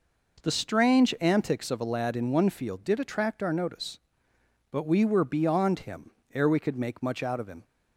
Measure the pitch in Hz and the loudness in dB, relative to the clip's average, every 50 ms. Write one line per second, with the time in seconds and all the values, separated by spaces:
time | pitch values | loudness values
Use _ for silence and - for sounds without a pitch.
0 | _ _ _ _ _ _ _ - - 160 - - - - 220 220 233 247 262 262 | _ _ _ _ _ _ _ -6 -4 -4 -4 -4 -4 0 2 4 4 6 6 6
1 | 254 - - - 170 165 190 214 - - 147 - - - 131 113 120 113 117 117 | 6 4 2 0 0 2 2 2 2 0 -4 -4 -2 -6 -6 -4 -2 -4 -2 -2
2 | 117 120 117 120 120 123 131 156 196 196 - - 131 110 95 95 101 - 202 240 | -2 -2 -2 -2 -2 0 2 2 2 2 0 -2 -8 -8 -8 -6 -2 -2 -2 -2
3 | 269 - - - 214 220 - - 202 180 156 170 180 170 - _ - - - _ | -2 -6 -4 -2 -2 -2 -4 -4 -4 -2 -2 -2 -4 -4 -6 _ -14 -14 -14 _
4 | _ _ _ _ _ _ _ _ _ _ _ _ _ _ - 139 - 156 165 196 | _ _ _ _ _ _ _ _ _ _ _ _ _ _ -6 -6 0 2 4 4
5 | 220 214 214 196 160 131 151 151 156 160 156 185 190 190 185 - - - 92 82 | 4 4 4 2 2 2 0 0 2 2 2 2 2 2 0 0 -4 -12 -14 -14
6 | - - _ _ _ _ _ 135 143 151 156 147 - 156 139 123 123 120 123 - | -16 -20 _ _ _ _ _ 2 2 4 2 2 0 -2 -2 -2 -4 -4 -4 -4
7 | - 127 123 - 135 123 123 120 110 98 87 85 - _ _ _ _ _ _ | -6 -6 -4 -4 -4 -4 -4 -6 -6 -10 -14 -18 -20 _ _ _ _ _ _